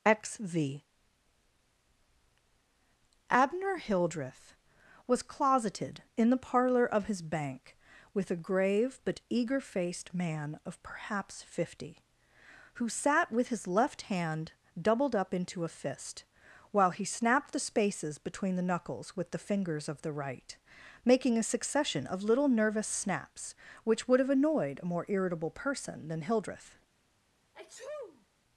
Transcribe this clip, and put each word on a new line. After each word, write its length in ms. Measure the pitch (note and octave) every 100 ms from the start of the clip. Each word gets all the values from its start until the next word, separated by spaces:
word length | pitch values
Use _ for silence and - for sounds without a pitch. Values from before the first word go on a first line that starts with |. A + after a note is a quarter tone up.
X 320 | G#3 A3 - -
V. 460 | G3 E3 C#3+ C#3+ _ _ _ _ _ _ _ _ _ _ _ _ _ _ _ _ _ _ _ _ _ _ _ _ _
Abner 480 | B3 C4+ F4 G4 F4+
Hildreth 760 | - F#3+ F3 D#3+ C3 - - - _ _ - -
was 160 | - B3
closeted 800 | - - C#4 C4 A3 - C#3 - - -
in 140 | A3+
the 100 | B3+
parlor 460 | - B3 B3+ B3 A#3+
of 180 | G#3
his 160 | G3 F#3+
bank 560 | D#3+ E3 C#3+ C3 - _ _ - -
with 200 | G#3 F#3
a 40 |
grave, 640 | F3 D#3+ F#3+ F#3+ G3+ B3+ -
but 160 | - - _
eager 320 | A3+ A#3+ C4+
faced 500 | - G3 F3 F3+ -
man 480 | F3+ F3 D#3 D3 D3+
of 160 | - -
perhaps 600 | - - - G#3 - -
fifty, 560 | - - E3+ - - - _ _ _ _ - - -
who 140 | - A#3+
sat 420 | - D4 D4+ E4+
with 180 | A3+ B3
his 180 | A3+ F#3
left 360 | F3+ C#4+ -
hand 500 | - F#3 E3 D#3 D#3+ _ _ -
doubled 340 | F#3 A3+ C#4+
up 200 | A3 F#3+
into 280 | F3+ F3+ F#3
a 60 | E3
fist, 540 | - C#3+ B2 - - - _ - - -
while 180 | G3+ F#3
he 160 | F3
snapped 460 | F#3+ - A#3 C4+ -
the 80 | C#4+
spaces 580 | - - G3+ - D#3 D3
between 380 | F3 - F#3+
the 80 | F3+
knuckles 520 | F3+ F3 - A#2 C#3+
with 140 | - E3+
the 80 | F3
fingers 500 | - G3+ F3 D3+ D3
of 140 | C#3+
the 100 | D#3+
right, 460 | D3 C#3 B2+ - - _ - - -
making 320 | A#3 B3+ C4+ A3+
a 60 |
succession 640 | G#3+ A3 - C#4 D4 D3 -
of 160 | F#3
little 260 | G#3 A#3+ C#4+
nervous 380 | A3+ G#3+ G#3+ G#3
snaps, 680 | - G3+ D#3 - - - - - -
which 240 | A3 A3 -
would 120 | B3+
have 120 | C4+
annoyed 480 | C4+ D4+ D4 C#3+ C3+
a 60 | F3
more 180 | F3 -
irritable 440 | G3 F#3 E3+ D#3+
person 560 | - C#4 C4+ - - D3+
than 160 | D#3+
Hildreth. 560 | D#3 A3+ - F#2 - - _ _ _ _ _ _ _ - F4 - C5+ D5+ G#4 C4 G3 _ _